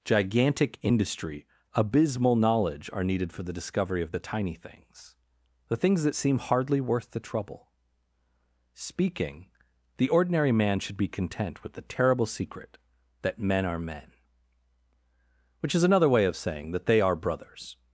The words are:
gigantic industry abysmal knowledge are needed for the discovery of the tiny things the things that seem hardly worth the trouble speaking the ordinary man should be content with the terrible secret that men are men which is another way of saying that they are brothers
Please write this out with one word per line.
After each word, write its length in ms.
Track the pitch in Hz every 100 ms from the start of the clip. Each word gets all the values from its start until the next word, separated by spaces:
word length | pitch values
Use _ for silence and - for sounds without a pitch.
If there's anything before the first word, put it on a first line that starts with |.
gigantic 760 | - 110 95 113 135 143 - -
industry 640 | 104 113 101 - 82 73 _ _ _
abysmal 640 | - 107 139 160 123 123
knowledge 540 | 120 110 117 92 71 -
are 120 | 101
needed 280 | 92 95 87
for 120 | -
the 100 | 90
discovery 480 | 87 - - 92 90
of 120 | 82
the 80 | 87
tiny 340 | - 110 95
things 640 | 80 - - _ - - _ _ _ _ _ _
the 80 | 117
things 280 | 185 190
that 120 | 151 -
seem 220 | 139 135
hardly 420 | - 127 131 143
worth 320 | 123 120 -
the 80 | 117
trouble 480 | - 113 101 - _ _ _ _ _ _ _ _ _ _ _
speaking 760 | - - - 185 - 76 73 - _ _ _ _ -
the 100 | 131
ordinary 460 | 165 180 165 147
man 260 | 113 104 98
should 160 | - 98
be 140 | 98
content 540 | - 90 - 95 -
with 100 | -
the 80 | -
terrible 440 | - - 127 127 110
secret 520 | - 87 - - - _ _ _ _
that 140 | 95 -
men 280 | 98 95 95
are 140 | 85
men 340 | 82 73 - _ _ _ _ _ _ _ _ _ _ _ _ _ _ _
which 160 | 147 175
is 80 |
another 240 | 180 190 156
way 160 | 120
of 120 | 95 80
saying 360 | - 76 76
that 140 | 87 -
they 160 | 110
are 140 | 95 82
brothers 640 | 87 80 - - - - _